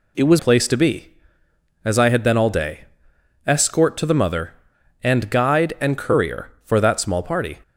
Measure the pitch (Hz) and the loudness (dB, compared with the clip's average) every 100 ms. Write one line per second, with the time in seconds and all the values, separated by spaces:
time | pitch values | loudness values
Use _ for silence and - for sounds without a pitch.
0 | _ - 139 165 127 120 - 123 156 - | _ -2 2 4 4 2 2 0 0 -2
1 | - _ _ _ _ _ _ _ 110 110 | -12 _ _ _ _ _ _ _ -2 2
2 | 120 120 117 113 113 95 76 76 - _ | 2 2 2 2 0 0 -4 -10 -20 _
3 | _ _ _ _ - 147 - - 160 - | _ _ _ _ -4 -2 0 2 0 0
4 | 151 156 92 82 82 _ _ _ _ _ | -2 0 0 -2 -8 _ _ _ _ _
5 | 123 127 104 123 127 151 165 - 139 139 | -2 -2 0 -2 0 0 -2 -4 -4 -4
6 | - 147 82 60 - _ - 107 107 - | 0 0 0 -8 -14 _ -2 2 2 0
7 | - 90 - 170 95 73 _ | -4 -4 -4 -6 -6 -12 _